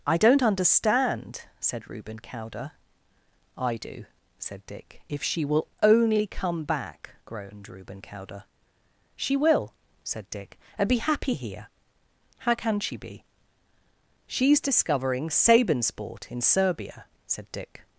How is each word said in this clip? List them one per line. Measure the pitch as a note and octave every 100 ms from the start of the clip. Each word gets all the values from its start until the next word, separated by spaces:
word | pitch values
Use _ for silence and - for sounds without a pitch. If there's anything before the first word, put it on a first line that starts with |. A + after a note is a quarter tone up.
| -
"I | E3
don't | A3 C#4
understand," | B3 F#3+ F3+ - A3 B3 B3 A#2 - - - _
said | - A#2 A2+
Reuben | A2+ G#2+ A2
Cowder. | - A#2+ A2 G#2+ C#3 _ _ _ _ _ _ _ _ -
"I | B2+ A#2
do," | - - - _ _ _
said | - G2+
Dick. | - G2 _ - -
"If | D3
she | - F3
will | C#3+ D3+ - _
only | G#3+ A3+ A3+ G#3+
come | G#3+ - F#3 E3+
back!" | D#3 D3 F#2+ D2 - -
groaned | - A2+ G2+ G#2 G2
Reuben | G2+ F#2+ G2
Cowder. | - G2+ F#2+ G2+ - _ _ _ _ _ _
"She | - -
will," | C#4 D4+ A3 G#2 _ _ _
said | - A2 G2+
Dick. | G2+ G2 - - -
"And | G#3
be | B3
happy | - D4 -
here! | D#3+ A#2+ F#2+ G2+ _ _ _ _ _ _ _
How | -
can | A#3 A#3 G#3
she | -
be?" | G#2+ G2+ G#2 _ _ _ _ _ _ _ _ _ _
"She's | _ - C4 C#4+
discovering | - B3 - C#3 C3 B2+ D#3
Sabinsport | - - A#3 G#3+ C3 - - G2+ - -
in | B2
Serbia," | - F#3+ F#3+ E3 G2 - - _ -
said | - G2+
Dick. | G2 F#2+ - -